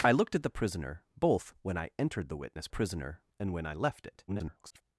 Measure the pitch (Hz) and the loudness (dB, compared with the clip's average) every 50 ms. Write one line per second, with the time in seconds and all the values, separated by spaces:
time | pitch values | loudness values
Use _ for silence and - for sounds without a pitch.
0 | - 120 120 151 226 - - 170 - 135 _ - 117 101 87 87 73 65 76 85 | 8 8 8 6 4 2 0 0 0 -2 _ 0 -2 0 0 -2 -6 -6 -8 -10
1 | _ _ _ - - 170 123 90 - - - - - 95 87 85 82 - _ - | _ _ _ 2 4 4 4 4 2 -6 -20 -8 -6 -4 -4 -4 -4 -6 _ -2
2 | 139 156 - 107 85 67 78 71 69 58 _ 78 78 - - - 113 87 - 80 | -2 -2 0 -4 -6 -6 -6 -8 -8 -10 _ -12 -12 -8 -2 -2 -2 0 0 -4
3 | 67 69 82 - _ _ _ _ 101 98 90 85 80 78 76 80 123 147 - - | -6 -6 -10 -12 _ _ _ _ -4 -2 -2 -2 -4 -4 -4 -2 -2 -2 -4 -4
4 | - - _ - _ - 98 104 90 73 - _ - - _ - _ _ _ | -16 -18 _ -16 _ -6 -4 -4 -4 -6 -8 _ -20 -20 _ -20 _ _ _